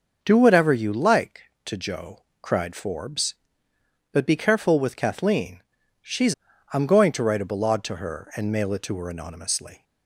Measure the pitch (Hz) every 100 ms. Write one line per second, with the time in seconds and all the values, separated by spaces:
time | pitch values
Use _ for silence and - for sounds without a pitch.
0 | _ _ - 220 247 175 160 127 107 107
1 | 190 208 - - _ _ - 98 101 85
2 | 85 98 _ _ - 101 87 - 101 80
3 | 110 147 - - _ _ _ _ _ _
4 | _ 143 135 156 - 214 - 156 131 -
5 | 113 - 196 185 90 92 _ _ _ _
6 | - - 254 147 _ _ _ 139 139 202
7 | 196 - 113 107 92 101 110 110 - 90
8 | 90 76 - - 107 107 98 98 - 95
9 | 87 85 80 82 87 - - - _ _